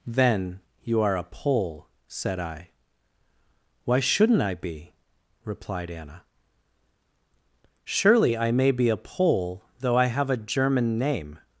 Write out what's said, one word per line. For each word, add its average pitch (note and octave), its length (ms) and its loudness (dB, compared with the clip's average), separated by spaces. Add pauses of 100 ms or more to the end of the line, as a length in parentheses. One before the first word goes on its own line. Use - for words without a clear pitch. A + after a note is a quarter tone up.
"'Then A2 540 0 (220)
you A2+ 180 0
are G2+ 140 2
a F2 80 -2
Pole?' F#2 640 -2 (200)
said F#2+ 320 -4
I. E2+ 300 -8 (1160)
"'Why B2 140 2
shouldn't G#3 420 4
I G2 140 -2
be?' D#2+ 380 -10 (520)
replied F#2 460 -8
Anna. D#2+ 320 -14 (1600)
'Surely F#3+ 540 4
I A#2 140 0
may C3 200 4
be B2 180 2
a A2 80 2
Pole F#2+ 680 -2 (140)
though B2 180 0
I B2+ 80 4
have C3 240 -2
a C3 80 0
German A#2+ 600 0
name? F#2+ 420 -4 (200)